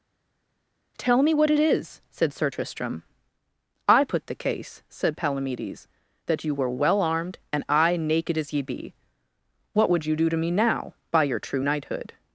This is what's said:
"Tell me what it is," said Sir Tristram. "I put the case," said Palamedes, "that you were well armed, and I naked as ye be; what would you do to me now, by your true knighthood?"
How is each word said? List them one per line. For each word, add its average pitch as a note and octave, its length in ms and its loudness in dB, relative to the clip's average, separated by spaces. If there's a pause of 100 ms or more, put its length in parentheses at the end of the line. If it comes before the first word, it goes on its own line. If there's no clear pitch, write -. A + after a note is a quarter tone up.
(960)
"Tell B3 240 2
me D#4+ 120 4
what D4+ 160 4
it D4+ 100 2
is," C#4+ 400 0 (100)
said - 240 -2
Sir C#3+ 160 -2
Tristram. - 560 -6 (840)
"I B3 140 6
put - 240 -2
the - 80 -6
case," - 540 -6
said D#3 280 -2
Palamedes, C3+ 720 -4 (400)
"that D#3 160 0
you D3+ 120 0
were C3+ 140 0
well D3 320 2
armed, E3 380 -2 (120)
and D3 160 -2
I D#3+ 300 2
naked D#3 400 0
as D3+ 160 -4
ye D3 80 0
be; - 320 -8 (800)
what G#3 160 4
would E3 160 2
you D#3 100 0
do D#3+ 140 2
to E3 80 0
me E3 140 -2
now, F#3+ 420 0 (180)
by D#3+ 120 4
your C3 160 0
true C3 240 -2
knighthood?" C#3+ 520 -4 (220)